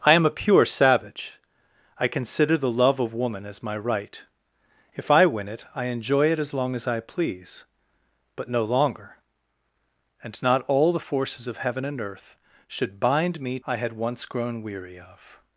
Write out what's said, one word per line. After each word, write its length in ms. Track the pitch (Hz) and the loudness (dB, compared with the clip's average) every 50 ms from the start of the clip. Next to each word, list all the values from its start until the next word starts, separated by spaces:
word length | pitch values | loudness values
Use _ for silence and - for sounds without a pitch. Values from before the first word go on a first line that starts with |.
| - | 8
I 100 | 151 160 | 6 6
am 120 | 170 165 | 6 6
a 60 | 151 | 2
pure 340 | - - - 208 202 156 120 | 0 0 2 6 6 6 6
savage; 720 | - - - 139 131 127 113 - 107 _ - - - - _ _ _ _ _ _ _ _ _ _ _ _ - | 4 4 4 6 6 6 4 0 -6 _ -14 -14 -14 -16 _ _ _ _ _ _ _ _ _ _ _ _ -4
I 80 | 131 | -4
consider 500 | 127 - 139 123 - - - 156 147 160 | -2 -2 -4 -4 -4 0 0 2 2 2
the 140 | 147 135 127 | 0 0 -2
love 280 | 113 120 123 135 135 139 | 2 4 4 4 4 2
of 140 | 123 113 113 | -4 -4 -2
woman 320 | 113 123 120 110 98 101 | -4 -4 -4 -4 -6 -10
as 160 | 104 101 - | -12 -12 -8
my 160 | - 110 107 | -6 -6 -6
right; 420 | 104 104 120 113 104 104 - - - - _ _ _ _ _ _ _ _ _ _ _ _ _ _ | -4 -2 -2 -2 -2 -4 -8 -16 -20 -20 _ _ _ _ _ _ _ _ _ _ _ _ _ _
if 160 | - - - | -12 2 4
I 160 | 147 160 185 | 6 6 6
win 200 | 170 117 107 98 | 6 2 -2 -6
it, 180 | 101 110 - - - _ | -8 -10 -12 -14 -12 _
I 100 | 139 123 | -6 -4
enjoy 460 | 123 123 120 110 117 139 139 147 156 | -4 -4 -4 -2 0 2 4 4 2
it 80 | 165 156 | 2 0
as 160 | 151 143 - | -2 -4 -2
long 180 | 135 127 127 127 | -4 -2 -2 -4
as 140 | 120 - | -4 -2
I 140 | 127 117 113 | -2 -4 -4
please, 640 | - - - 175 170 135 92 90 92 - - - - _ _ _ _ _ _ _ _ _ _ _ _ _ _ | -6 -8 -4 -4 -4 -4 -4 -8 -12 -14 -14 -14 -16 _ _ _ _ _ _ _ _ _ _ _ _ _ _
but 140 | - 131 - | -12 -8 -2
no 140 | 123 120 110 | 0 0 0
longer, 540 | 107 120 127 147 135 104 - - - - _ _ _ _ _ _ _ _ _ _ _ _ _ _ _ _ _ _ _ _ _ - | 2 2 2 2 2 0 -6 -16 -20 -20 _ _ _ _ _ _ _ _ _ _ _ _ _ _ _ _ _ _ _ _ _ -14
and 180 | 117 107 - | -14 -10 -2
not 220 | - 127 127 135 - | 2 2 2 2 2
all 280 | - 139 135 151 170 | 0 2 4 4 4
the 80 | 170 160 | 2 0
forces 460 | - - 143 135 135 - - - 117 | -4 -4 -2 -2 -2 -2 -4 -6 -6
of 120 | 123 110 | -8 -8
heaven 280 | - - 127 120 131 131 | -4 -4 -4 -4 -4 -6
and 160 | 143 147 123 | -6 -6 -6
earth 340 | 107 101 98 - - - - _ _ _ _ _ _ | -8 -8 -8 -14 -20 -20 -20 _ _ _ _ _ _
should 320 | _ - - 131 101 98 98 | _ -4 -4 -4 -4 -2 0
bind 400 | - 123 139 151 170 180 170 151 | 0 2 2 2 0 -2 -4 -6
me 200 | 135 127 127 131 _ | -6 -6 -6 -6 _
I 100 | - 127 | -6 -4
had 160 | 110 120 117 113 | -4 -4 -6 -4
once 320 | 107 113 117 123 - - | -4 -4 -4 -4 -6 -8
grown 380 | - - 123 120 120 117 113 107 | -6 -4 -4 -4 -2 -4 -6 -8
weary 360 | 107 101 95 90 90 90 90 | -8 -8 -8 -10 -12 -16 -18
of." 400 | 87 90 90 _ - - - - _ _ _ | -20 -20 -20 _ -20 -20 -20 -20 _ _ _